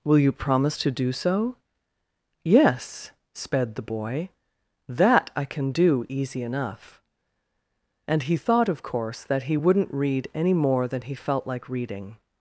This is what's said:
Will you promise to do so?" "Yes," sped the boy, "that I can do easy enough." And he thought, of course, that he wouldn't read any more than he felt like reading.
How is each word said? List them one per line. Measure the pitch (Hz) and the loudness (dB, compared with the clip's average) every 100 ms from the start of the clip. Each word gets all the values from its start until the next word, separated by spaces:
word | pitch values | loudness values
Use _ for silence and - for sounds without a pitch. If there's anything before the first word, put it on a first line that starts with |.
Will | 147 151 | 4 4
you | 139 | 4
promise | 131 135 131 143 - | 0 0 2 2 0
to | 147 | -4
do | 127 127 | -2 -4
so?" | 127 180 190 233 254 _ _ _ _ _ _ _ _ | -2 -2 0 -2 -6 _ _ _ _ _ _ _ _
"Yes," | 160 226 277 127 - - - _ _ | 6 8 8 2 -10 -16 -20 _ _
sped | - - 135 120 | -18 -4 -2 -2
the | 107 | -6
boy, | 110 110 107 135 185 _ _ _ _ _ - | -8 -6 -4 -6 -8 _ _ _ _ _ -12
"that | 123 208 247 - | 2 6 4 2
I | - | -8
can | 139 - 135 | -6 -4 -2
do | 131 180 135 120 | 2 4 2 -2
easy | 135 135 131 | -6 -6 -6
enough." | 120 135 123 - - _ _ _ _ _ _ _ _ _ _ _ - | -6 -4 -6 -8 -18 _ _ _ _ _ _ _ _ _ _ _ -4
And | 156 | -4
he | 131 170 | 0 -2
thought, | - 240 220 | 2 2 2
of | 151 | -2
course, | - 120 113 113 | -6 -6 -6 -10
that | - 135 | -4 -4
he | 123 | -2
wouldn't | 151 160 190 - | 0 2 2 0
read | 139 143 135 - | -2 -2 -2 -4
any | 156 175 | -2 0
more | 180 143 131 123 | 2 2 0 -2
than | 131 | -6
he | 117 | -8
felt | 135 - 135 127 | -8 -4 -4 -4
like | 123 - | -10 -6
reading. | 127 117 101 98 110 _ _ | -6 -6 -8 -12 -18 _ _